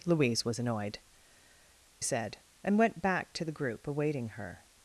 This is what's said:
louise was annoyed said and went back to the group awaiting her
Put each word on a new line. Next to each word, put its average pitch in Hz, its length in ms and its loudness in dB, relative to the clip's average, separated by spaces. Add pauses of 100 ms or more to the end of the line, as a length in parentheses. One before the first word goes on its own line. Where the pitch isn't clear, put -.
louise 147 400 2
was 120 140 0
annoyed 110 400 -4 (1040)
said 113 360 -4 (260)
and 202 140 4
went 214 240 4
back 180 320 -2
to 175 100 -6
the 160 80 6
group 131 360 -4
awaiting 147 420 0
her 98 360 -12 (180)